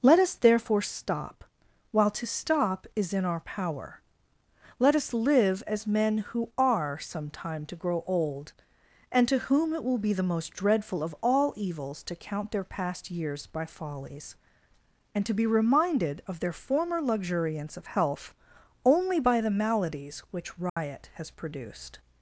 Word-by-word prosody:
Let 290 +7 +10
us 370 -1 +5
therefore 230 -3 +5
stop - - -4 0.5
while 215 -2 +5
to 210 - -4
stop 230 -5 0
is 205 -4 -1
in 195 -1 +1
our 170 -2 -1
power: 170 -8 -6 0.8
let 280 +4 +6
us 300 -4 0
live 230 -5 +4
as 215 0 -3
men 215 0 +2
who 235 -1 -3
are 210 - +2
some 155 -1 -7
time 155 0 -7
to 180 - -9
grow 170 0 -2
old, 155 -6 -2 0.6
and 250 -1 +5
to 265 - +3
whom 305 +5 +2
it 325 - -4
will 250 -1 +1
be 210 0 +1
the 185 -2 -1
most 170 -2 -2
dreadful 205 -4 +1
of 160 -1 -5
all 275 +4 +3
evils 155 -8 -6
to 175 - -6
count 205 +4 -6
their 205 -2 -2
past 180 0 -6
years 150 -4 -5
by 160 0 -6
follies, 145 -2 -10 0.8
and 205 -1 +1
to 225 - 0
be 225 +2 +2
reminded 225 - +3
of 185 -4 -7
their 175 0 -2
former 335 - -1
luxuriance 175 - -2
of - - -13
health 160 -7 -2 0.5
only 350 +6 +5
by 245 -4 +4
the 220 - 0
maladies 195 -9 -1
which 175 -1 -9
riot 165 -6 -5
has 160 -1 -9
produced." 115 - -10
200 Hz, 160 wpm, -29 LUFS, 165-235 Hz, 0.8 s, Let